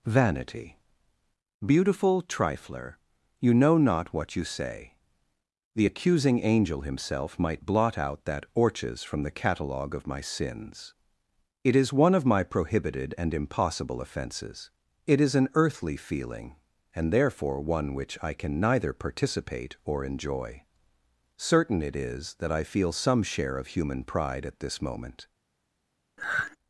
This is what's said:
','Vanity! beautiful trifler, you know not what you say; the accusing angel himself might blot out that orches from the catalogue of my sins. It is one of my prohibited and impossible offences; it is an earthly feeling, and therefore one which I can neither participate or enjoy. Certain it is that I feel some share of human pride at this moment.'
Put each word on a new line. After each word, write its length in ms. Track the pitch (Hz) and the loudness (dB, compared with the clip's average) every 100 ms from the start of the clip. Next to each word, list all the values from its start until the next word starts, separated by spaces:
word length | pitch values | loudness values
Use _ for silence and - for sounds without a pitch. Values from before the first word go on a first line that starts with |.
','Vanity! 760 | 117 117 117 69 62 113 110 _ _ _ _ _ _ _ _ _ | 4 4 4 0 -6 -12 -14 _ _ _ _ _ _ _ _ _
beautiful 600 | 104 151 196 190 190 185 | 2 4 4 2 2 2
trifler, 720 | - - 87 69 - 64 62 - _ _ _ _ | -2 -2 -2 -2 -10 -12 -12 -18 _ _ _ _
you 140 | 123 | 4
know 240 | 117 143 165 | 6 6 6
not 340 | 135 82 90 | 4 2 -2
what 240 | 82 76 | -6 -4
you 80 | 92 | -6
say; 520 | 82 - 64 55 57 _ _ _ _ _ _ _ _ | -6 -6 -8 -8 -16 _ _ _ _ _ _ _ _
the 100 | 113 | 0
accusing 580 | 101 - 180 170 135 120 | 0 2 2 4 4 4
angel 400 | 110 110 87 71 | 4 4 4 0
himself 560 | 69 67 - 67 73 - | -4 -8 -4 -4 -4 -2
might 280 | 82 80 - | -2 -2 0
blot 320 | 101 113 90 | 2 2 0
out 260 | 71 73 | -4 -4
that 220 | - 73 - - | -6 -6 -4 2
orches 480 | 117 - 60 - | 2 2 -8 -8
from 200 | - 76 | -6 -4
the 60 | 73 | -4
catalogue 640 | - - 87 71 65 71 | -2 -2 -2 -4 -6 -6
of 140 | 71 - | -8 -6
my 140 | 67 | -8
sins. 720 | - - 71 57 78 - - _ _ _ _ _ _ _ 127 | -8 -6 -6 -6 -14 -16 -20 _ _ _ _ _ _ _ 4
It 100 | 127 | 4
is 160 | 131 | 4
one 220 | 139 165 | 6 6
of 100 | 185 | 6
my 200 | 131 101 | 6 4
prohibited 720 | 87 101 82 104 78 65 67 - | 2 0 2 0 0 -4 -6 -2
and 160 | 82 | -2
impossible 680 | 78 71 - 90 - 67 62 | 0 -2 0 0 0 -6 -6
offences; 720 | 64 73 62 - 53 - - _ _ _ - | -6 -8 -8 -10 -12 -14 -20 _ _ _ 2
it 140 | 139 | 4
is 160 | 143 143 | 4 4
an 140 | 131 | 2
earthly 440 | 156 160 - 80 69 | 4 2 0 -6 -6
feeling, 580 | - 71 60 57 60 - _ _ _ - | -4 -6 -4 -10 -12 -18 _ _ _ -4
and 160 | 80 | 2
therefore 480 | 107 139 - 71 69 | 2 2 0 -4 -2
one 340 | 76 82 73 | -2 -2 -2
which 240 | 67 67 - | -4 -8 -8
I 80 | 80 | -8
can 260 | 73 78 73 | -4 -4 0
neither 360 | 107 127 85 | 2 2 0
participate 840 | - 71 - 139 - - 64 64 - | -4 -8 -2 -2 -2 -6 -10 -10 -10
or 220 | - 73 67 | -6 -4 -4
enjoy. 580 | 67 73 65 58 60 _ _ _ _ _ _ _ _ | -6 -4 -6 -6 -12 _ _ _ _ _ _ _ _
Certain 460 | - 165 165 95 | 2 2 4 -2
it 160 | 73 67 | -2 -4
is 380 | 62 64 78 - | -6 -8 -12 -8
that 180 | 82 | -2
I 100 | 78 | -2
feel 300 | 78 104 87 | 0 0 0
some 280 | - 135 127 | 0 2 2
share 360 | 101 - 67 67 | 2 -2 -4 -4
of 100 | 65 | -6
human 380 | - 73 65 64 | -4 -2 -4 -4
pride 400 | 85 71 65 71 | -4 -2 -4 -8
at 140 | - | -8
this 200 | 69 - | -10 -6
moment.' 480 | 69 58 62 - - _ _ _ _ _ _ _ _ - - - - - | -6 -6 -10 -14 -20 _ _ _ _ _ _ _ _ -12 -4 -4 -4 -10